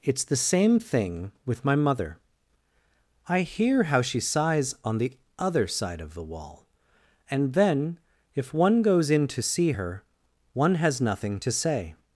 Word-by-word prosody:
It's 135 -1 0
the 140 +2 -2
same 190 - +4
thing 100 - -4
with 120 -1 -4
my 140 0 +3
mother. 140 - 0 1.1
I 180 +1 +2
hear 230 +8 +1
how 140 - +2
she 125 0 -2
sighs 150 0 +1
on 110 0 -2
the 120 +3 -2 0.3
other 185 -3 0
side 85 -2 -4
of 80 0 -15
the 85 - -10
wall, 80 -2 -15 0.6
and 135 -1 -1
then 170 -4 +2 0.3
if 135 -3 -5
one 185 +9 +4
goes 175 -8 +3
in 150 -2 +4
to 125 -2 -6
see 170 +6 +1
her 95 - -5 0.5
one 155 +8 +3
has 155 -6 0
nothing 105 -3 -2
to 125 - -3
say." 120 - -2
140 Hz, 165 wpm, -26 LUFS, 110-170 Hz, 1.1 s, same